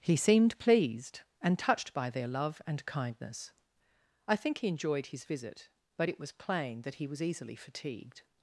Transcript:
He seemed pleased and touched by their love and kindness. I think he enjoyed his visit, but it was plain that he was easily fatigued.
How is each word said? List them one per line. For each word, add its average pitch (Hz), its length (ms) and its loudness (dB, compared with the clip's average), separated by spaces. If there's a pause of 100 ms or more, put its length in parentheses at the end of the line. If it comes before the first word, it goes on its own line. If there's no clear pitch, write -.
He 170 120 4
seemed 220 420 6
pleased 135 640 2 (200)
and 180 180 4
touched - 340 2
by 127 160 -2
their 120 180 -4
love 139 380 -4
and 147 220 -4
kindness. 120 640 -6 (720)
I 214 80 4
think 302 240 -4
he 226 80 -2
enjoyed 151 400 -2
his - 180 -12
visit, 123 440 -8 (260)
but 170 140 0
it 170 120 -6
was 147 120 -10
plain 131 520 -4
that 135 120 -8
he 147 120 -6
was 143 140 -8
easily 139 360 -6
fatigued. - 640 -12 (200)